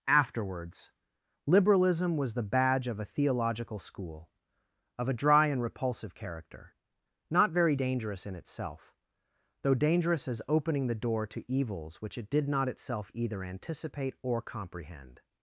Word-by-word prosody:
Afterwards, 100 -12 +1 0.5
Liberalism 180 -1 +5
was 135 -5 -1
the 120 0 -2
badge 130 +3 +2
of 115 -3 -4
a 105 - -4
theological 115 -5 -1
school, 80 -4 -8 0.7
of 125 0 -3
a 135 - +2
dry 150 +4 +6
and 140 -4 0
repulsive 115 -4 -3
character, 80 -2 -12 0.5
not - - +5
very 170 -3 +4
dangerous 125 -8 -2
in 95 - -7
itself, 85 - -7 0.7
though 135 -1 +4
dangerous 165 +1 +2
as 115 -3 -3
opening 150 -3 +1
the 120 - 0
door 110 -1 -1
to 125 +4 -8
evils 95 - -3
which 110 +3 -7
it 105 -3 -9
did 145 0 +2
not 135 -2 +1
itself 110 -5 -4
either 115 -4 -4
anticipate 135 - -5
or 120 -2 -1
comprehend. 85 - -11
125 Hz, 145 wpm, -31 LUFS, 105-145 Hz, 0.7 s, dry